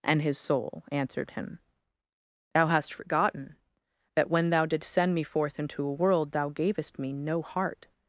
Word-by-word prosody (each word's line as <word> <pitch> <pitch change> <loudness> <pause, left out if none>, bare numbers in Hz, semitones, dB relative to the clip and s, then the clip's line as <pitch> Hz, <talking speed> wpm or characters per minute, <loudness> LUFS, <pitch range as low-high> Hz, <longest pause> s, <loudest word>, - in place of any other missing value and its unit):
And 150 0 +4
his 145 -2 0
Soul 140 -4 -1
answered 140 -2 -3
him, - - -9 0.9
'Thou 165 0 +6
hast 155 -2 +2
forgotten 70 - 0 0.6
that - - +3
when 170 0 +3
thou 160 -1 +4
didst 160 0 -1
send 180 -1 +3
me 160 -2 0
forth 150 -1 -2
into 145 -1 -4
a 140 - -2
world 165 -1 +2
thou 145 -1 0
gavest 155 +2 -2
me 135 0 -4
no 155 +4 -2
heart. 185 +4 -4
155 Hz, 170 wpm, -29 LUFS, 145-165 Hz, 0.9 s, Thou